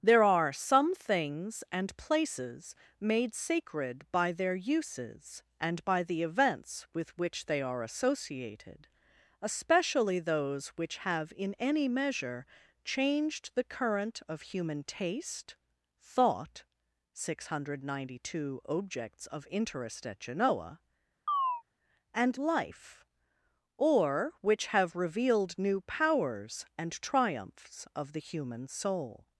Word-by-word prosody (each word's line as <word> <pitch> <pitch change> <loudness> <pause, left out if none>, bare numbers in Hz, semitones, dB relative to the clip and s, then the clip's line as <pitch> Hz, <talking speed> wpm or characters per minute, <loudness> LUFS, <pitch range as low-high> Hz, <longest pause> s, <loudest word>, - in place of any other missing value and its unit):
There 230 +1 +10
are 175 -7 +6
some 275 - +5
things 185 - -1
and 185 +2 -2
places 180 - -1 0.3
made 220 +2 +2
sacred 150 - -2
by 175 -1 +3
their 185 +1 0
uses 185 - -4 0.2
and 165 +1 -2
by 185 -2 +4
the 170 -1 -2
events 240 +11 +2
with 165 -1 -6
which 175 -1 -2
they 150 -3 +1
are 125 -2 -3
associated, 130 - -3 0.6
especially 235 - +4
those 145 -4 -1
which 165 -1 -5
have 165 -4 -2
in 195 +1 -3
any 280 +4 +2
measure 245 - -1 0.4
changed 290 +3 +1
the 250 - +2
current 225 -3 -2
of 155 -1 -7
human 160 -6 -4
taste, 195 - -5 0.4
thought, 250 -4 +2 0.5
six - - -5
hundred 145 -2 -5
ninety 135 -1 -6
two 140 -5 -4
OBJECTS 155 - -5
OF 145 - -10
INTEREST 215 +4 -4
AT - - -9
GENOA. - - 0 1.3
and 245 +2 +3
life, 320 +4 -2 0.7
or 285 - +4
which 215 +2 +3
have 185 -4 +4
revealed 190 +1 +2
new 195 0 +2
powers 160 - +1
and 165 +1 -5
triumphs 260 - -1
of 145 0 -7
the 155 - -6
human 130 -5 -7
soul. 170 - -4
180 Hz, 115 wpm, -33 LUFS, 145-240 Hz, 1.3 s, There